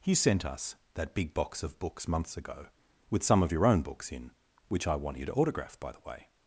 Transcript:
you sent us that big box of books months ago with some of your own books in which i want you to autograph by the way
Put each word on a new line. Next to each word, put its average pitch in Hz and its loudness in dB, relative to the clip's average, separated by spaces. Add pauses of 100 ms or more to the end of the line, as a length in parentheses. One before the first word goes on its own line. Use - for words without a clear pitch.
you 185 2
sent 101 4
us - -8 (180)
that 80 -6
big 85 -2
box - -2
of 76 -8
books - -8
months 82 -2
ago - -12 (420)
with 104 2
some 98 6
of 78 2
your 85 4
own 98 6
books - -10
in 62 -12 (380)
which 90 -2
i 78 2
want 71 -6
you 67 -8
to - -6
autograph 139 -2
by 67 -10
the - -16
way - -14 (200)